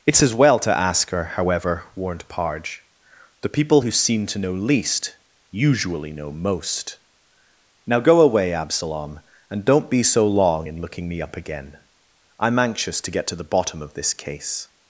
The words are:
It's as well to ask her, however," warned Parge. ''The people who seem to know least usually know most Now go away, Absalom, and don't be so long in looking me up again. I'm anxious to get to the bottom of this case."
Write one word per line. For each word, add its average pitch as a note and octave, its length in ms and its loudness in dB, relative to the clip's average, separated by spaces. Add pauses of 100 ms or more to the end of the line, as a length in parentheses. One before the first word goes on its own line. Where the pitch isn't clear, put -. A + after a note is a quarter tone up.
It's D3+ 160 4
as B2 100 2
well B2+ 260 6
to G#2+ 160 2
ask F#2 360 0
her, E2+ 140 -2
however," F2 580 -2 (120)
warned F#2 320 -8
Parge. D#2+ 560 -8 (580)
''The - 120 -6
people D3+ 300 4
who A#2 100 -2
seem G#2+ 360 0
to G#2 120 -6
know F#2 140 -2
least G#2+ 640 -2 (340)
usually F#2 640 0
know D2 180 -10
most E2+ 680 -4 (880)
Now A#2+ 140 2
go E3 220 6
away, G#2+ 320 4
Absalom, D#2 680 -6 (300)
and G2+ 140 -6
don't C#3+ 260 4
be B2 120 2
so G#2+ 240 4
long F2 400 2
in D#2+ 160 -10
looking F2 280 -8
me E2+ 120 -6
up D2+ 140 -10
again. D2 440 -12 (600)
I'm A#2 200 2
anxious A2+ 420 -2
to - 100 -8
get F2+ 180 -4
to F2+ 80 -6
the E2 80 -10
bottom E2+ 380 -2
of D2 120 -12
this - 180 -4
case." - 560 -10 (220)